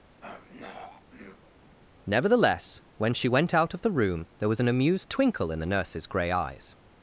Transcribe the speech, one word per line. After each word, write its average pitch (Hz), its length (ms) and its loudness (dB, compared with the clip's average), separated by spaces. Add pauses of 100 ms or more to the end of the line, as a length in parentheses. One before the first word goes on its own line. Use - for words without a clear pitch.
(2000)
Nevertheless, 127 760 2 (160)
when 113 160 0
she - 140 -2
went 143 260 4
out 165 200 2
of 180 80 -12
the 226 100 0
room 92 340 0 (120)
there 107 100 -2
was 110 140 2
an 120 80 4
amused 135 400 0
twinkle 226 420 0
in 80 80 -4
the 80 80 -4
nurse's 90 400 -2
grey 87 240 0
eyes. 80 440 -4 (280)